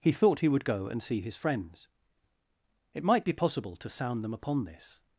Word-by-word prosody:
He 160 - +6
thought 215 +6 +5
he 160 - +4
would 140 -2 +3
go 95 -3 -1
and 115 +3 -4
see 110 -2 -2
his 115 +1 -8
friends. 95 - -3 1.1
It 160 - -7
might 225 +3 +5
be 170 - +2
possible 140 - -1
to - - -11
sound 120 -4 -3
them 110 +1 -4
upon 140 +3 -2
this. 85 -3 -16
120 Hz, 210 wpm, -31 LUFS, 105-160 Hz, 1.1 s, He